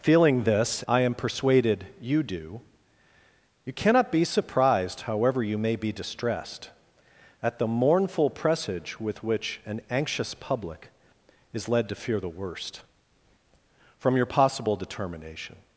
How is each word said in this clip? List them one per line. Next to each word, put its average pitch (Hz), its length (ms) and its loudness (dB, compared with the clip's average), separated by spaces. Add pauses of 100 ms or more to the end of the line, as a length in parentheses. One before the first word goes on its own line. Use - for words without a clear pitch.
Feeling 156 440 6
this, 110 420 2
I 123 140 4
am 123 140 0
persuaded 117 680 2 (140)
you 143 240 -2
do, 95 380 -8 (1040)
you 131 80 -8
cannot 247 360 2
be 165 140 2
surprised, 131 800 2
however 120 420 0
you 104 140 -2
may 113 180 0
be 107 160 -4
distressed, - 800 -8 (720)
at 117 180 -2
the 113 80 0
mournful 147 640 2
presage 113 720 -4
with 107 200 -6
which 113 440 -2
an 110 240 -6
anxious 127 440 -4
public 92 580 -8 (600)
is 113 160 -8
led 117 220 0
to 101 60 -4
fear 107 260 -4
the 90 80 -6
worst 87 540 -10 (1160)
from 131 160 2
your 127 100 4
possible 117 520 2
determination. 85 800 -10 (200)